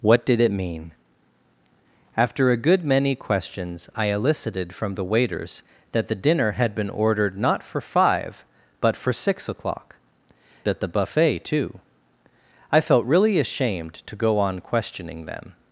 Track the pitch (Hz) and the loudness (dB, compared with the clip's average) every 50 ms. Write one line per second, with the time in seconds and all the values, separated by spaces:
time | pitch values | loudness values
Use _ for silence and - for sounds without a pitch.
0 | - 107 113 120 - - 123 113 120 110 101 95 92 87 85 80 80 82 - _ | 6 6 4 6 6 2 2 4 4 2 2 -2 -4 -4 -6 -8 -10 -14 -16 _
1 | _ _ _ _ _ _ _ _ _ _ _ _ _ _ _ _ _ _ _ _ | _ _ _ _ _ _ _ _ _ _ _ _ _ _ _ _ _ _ _ _
2 | _ _ _ - 120 120 - - 135 127 123 120 117 151 185 190 170 147 135 139 | _ _ _ 0 0 0 2 0 2 2 2 2 2 2 2 2 2 0 2 2
3 | 139 139 135 - - - 104 95 - - - 101 90 87 87 87 - - _ 110 | 2 0 -2 -4 0 0 0 0 0 -4 -8 -8 -8 -6 -8 -10 -12 -12 _ -2
4 | 107 104 101 104 110 143 156 - - 117 95 95 90 87 - - 113 101 95 98 | 0 0 0 0 0 0 0 0 -4 -6 -4 -4 -6 -6 -6 -6 -6 -4 -4 -4
5 | 95 90 107 120 127 113 85 85 85 90 - - _ _ _ _ _ _ - 117 | -4 0 0 0 0 0 -2 -8 -8 -10 -14 -18 _ _ _ _ _ _ -4 -4
6 | 104 - 110 95 98 143 170 160 120 107 95 92 123 113 104 110 104 98 90 98 | -2 -2 -6 -2 0 0 2 2 0 0 0 0 -2 0 0 -4 -4 -4 -2 0
7 | 110 110 110 104 104 101 92 98 110 139 190 - - - - 143 - - - 180 | 0 0 2 2 0 -2 0 -2 -2 -2 -2 -2 -6 -8 -8 -8 -8 -2 0 2
8 | 185 143 92 87 90 85 - - - _ _ _ _ _ _ _ - 113 107 - | 2 2 2 0 -4 -8 -14 -16 -20 _ _ _ _ _ _ _ 0 0 0 0
9 | - 131 120 - - 196 185 - - - 101 - - 95 - - - _ - _ | -2 -2 -2 0 -2 -2 -2 -2 -6 -8 -8 -6 -6 -6 -6 -6 -12 _ -20 _
10 | _ _ _ _ _ _ _ _ _ _ _ _ _ 104 95 - - 90 - 104 | _ _ _ _ _ _ _ _ _ _ _ _ _ -2 0 0 -4 -2 0 0
11 | 95 - - 156 165 156 101 82 - - 147 151 113 85 - - _ _ _ _ | 0 2 2 2 2 2 2 -2 -4 -2 -2 -2 -2 -4 -8 -14 _ _ _ _
12 | _ _ _ _ _ _ _ _ _ _ _ _ _ _ - 156 - - 147 123 | _ _ _ _ _ _ _ _ _ _ _ _ _ _ 2 2 6 6 4 4
13 | 101 117 147 180 208 220 208 165 123 - - - 139 117 98 85 82 82 - - | 4 4 4 4 4 4 2 0 0 0 -2 -2 -2 -2 -2 -4 -6 -10 -12 -16
14 | _ - - 104 117 110 107 104 101 95 92 90 - - - 117 107 - - - | _ -16 -6 0 0 2 2 2 2 0 -2 -4 -6 -2 -2 -2 -2 -4 -12 -12
15 | 90 82 80 82 80 80 82 - - - - _ _ _ | -12 -10 -10 -10 -10 -10 -10 -12 -12 -16 -20 _ _ _